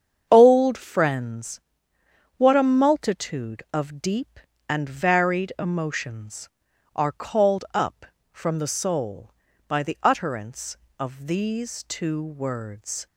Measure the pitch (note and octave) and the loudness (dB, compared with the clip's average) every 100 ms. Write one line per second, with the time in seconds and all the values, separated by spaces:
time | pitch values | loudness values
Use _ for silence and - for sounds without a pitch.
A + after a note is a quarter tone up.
0 | _ _ _ A3+ B3 B3+ C4 A#3 - - | _ _ _ 10 10 8 2 -2 -6 0
1 | D#3 C3+ A#2+ A#2 A2+ - _ _ _ _ | 2 0 -6 -10 -12 -16 _ _ _ _
2 | _ _ _ _ C4 C#4 C4+ C4 C#4 D4+ | _ _ _ _ 4 6 4 4 4 2
3 | - F#3+ - C#3+ A2+ A2 - D#3 D3 D3 | 0 -4 -6 -8 -8 -10 -6 -4 -4 -6
4 | F#3 G#3+ - - _ _ - D3+ C#3 C3+ | -4 -4 -6 -16 _ _ -8 -6 -6 -2
5 | F3+ F3+ F3+ F3+ F#3+ - F3+ F3 D#3 - | 2 4 2 -2 -6 -6 -4 -4 -4 -6
6 | B2+ A2 G#2+ - - _ _ _ _ - | -10 -12 -14 -16 -20 _ _ _ _ -4
7 | D3 - - A3+ G3+ G3 - G3+ B2+ _ | -4 -4 -4 2 2 2 -4 -4 -4 _
8 | - _ _ - E3+ D#3+ D3 - G3 E3 | -20 _ _ -6 -4 -4 -4 -4 -2 -2
9 | A2 F#2+ A2 _ _ _ _ D3 D3 - | -4 -10 -18 _ _ _ _ -4 -4 0
10 | A3+ C4 E3+ A#2 G#2+ - - - _ _ | 2 2 -4 -8 -10 -12 -14 -14 _ _
11 | C3 C3+ C#3 F3+ G#3+ A3 A#3+ - - - | -10 -8 -6 -4 -4 -6 -10 -14 -14 -8
12 | E3 D#3 D#3 D3 C3+ A#2+ A2 G#2 - - | -6 -6 -8 -8 -6 -6 -8 -14 -12 -12
13 | - | -12